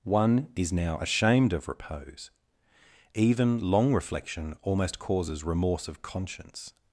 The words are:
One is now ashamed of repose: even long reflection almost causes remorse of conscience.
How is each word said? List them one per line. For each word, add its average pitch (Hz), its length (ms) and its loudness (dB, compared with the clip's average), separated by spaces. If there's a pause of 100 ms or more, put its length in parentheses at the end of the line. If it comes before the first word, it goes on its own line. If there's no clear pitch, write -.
One 113 520 2
is 90 180 -2
now 85 280 0
ashamed 113 500 2
of 80 160 -4
repose: - 640 -12 (840)
even 117 440 4
long 107 340 4
reflection 80 680 -4
almost 95 360 0
causes 82 460 -2
remorse 87 460 0
of 78 120 -16
conscience. - 720 -10 (200)